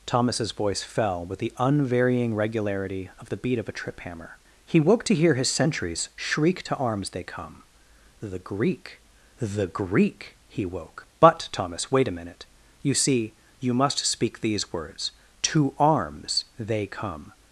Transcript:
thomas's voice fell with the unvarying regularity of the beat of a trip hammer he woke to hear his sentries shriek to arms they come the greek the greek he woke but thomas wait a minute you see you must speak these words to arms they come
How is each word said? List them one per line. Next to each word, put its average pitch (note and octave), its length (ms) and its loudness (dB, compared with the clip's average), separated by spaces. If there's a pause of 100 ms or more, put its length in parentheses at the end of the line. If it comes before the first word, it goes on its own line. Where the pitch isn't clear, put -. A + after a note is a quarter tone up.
thomas's A#2+ 460 2
voice G2+ 320 -2
fell F#2 420 -2
with F#2 140 -8
the A#2 180 -4
unvarying B2 760 2
regularity G2+ 720 -2 (100)
of - 100 -18
the G#2+ 80 -4
beat B2 220 0
of G2+ 100 -6
a - 80 -12
trip - 220 -10
hammer E2 400 -14 (260)
he - 140 4
woke G3 240 6
to - 120 2
hear D3+ 200 4
his B2 160 0
sentries - 640 0
shriek - 480 0
to - 160 -4
arms A2 320 -2
they F2+ 140 -8
come - 400 -12 (580)
the F#2 180 -8
greek B2 600 -4 (380)
the G2+ 280 0
greek G#2+ 680 0 (100)
he - 180 -4
woke E2+ 400 -10 (140)
but E3 320 8
thomas F2 400 -6
wait C3 160 4
a F#2 80 -4
minute E2+ 300 -14 (360)
you C#3 120 0
see A#2+ 420 0 (220)
you B2 160 0
must C3 320 2
speak - 340 -2
these G#2+ 320 -2
words - 420 -8 (280)
to C#3+ 380 2
arms F#2+ 640 2 (160)
they G#2+ 260 -2
come F#2 480 -10 (180)